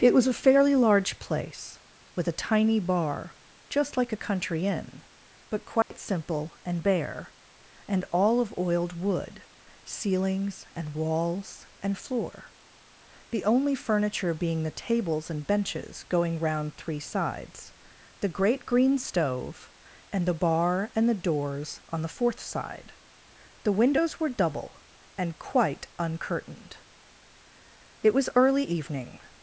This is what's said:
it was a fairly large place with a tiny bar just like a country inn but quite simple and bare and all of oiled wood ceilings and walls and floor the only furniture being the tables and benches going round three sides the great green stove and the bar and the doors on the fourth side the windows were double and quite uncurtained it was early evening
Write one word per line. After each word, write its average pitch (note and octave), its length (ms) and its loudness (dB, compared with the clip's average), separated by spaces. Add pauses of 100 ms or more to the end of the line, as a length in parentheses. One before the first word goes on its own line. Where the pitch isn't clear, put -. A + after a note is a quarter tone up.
it A#3+ 140 6
was B3+ 100 6
a B3+ 80 0
fairly C#4 420 6
large G#3+ 440 4
place - 580 -6 (380)
with E3+ 120 0
a - 160 -4
tiny A3 360 4
bar E3+ 560 -2 (340)
just - 280 0
like B3 140 0
a G#3 120 -6
country F3+ 420 -2
inn D#3 380 -4 (480)
but - 160 -6
quite - 320 -2
simple D#3+ 560 -4 (100)
and F3 160 -2
bare E3+ 520 -2 (540)
and F#3 240 0
all G#3+ 300 4
of G#3 160 -2
oiled F3 360 0
wood F3 500 -4 (420)
ceilings F#3+ 800 -2 (100)
and D3+ 200 -6
walls E3 720 -2 (160)
and G3 160 -2
floor - 560 -6 (760)
the A3+ 120 -2
only C#4 320 4
furniture G#3 580 0
being D#3+ 300 0
the D#3 80 -2
tables E3+ 580 -2
and D3+ 180 -4
benches - 580 -2
going E3+ 340 0
round D#3 380 -2
three D3+ 240 -6
sides - 720 -6 (480)
the G3 80 0
great G3 360 2
green C4 340 4
stove C#3 680 -2 (440)
and F3+ 120 0
the E3 140 0
bar F3 560 2
and A3+ 140 4
the A#3 60 2
doors D3 720 -2
on D#3+ 140 -2
the E3 60 -4
fourth A#3+ 300 0
side - 540 -8 (720)
the G#3 80 2
windows C#4+ 440 2
were D#4 120 -2
double D#3+ 460 -2 (420)
and E3+ 220 -4
quite - 500 0 (100)
uncurtained - 760 -6 (1200)
it G#3+ 120 6
was B3+ 240 2
early C4+ 260 4
evening D3 560 -4 (240)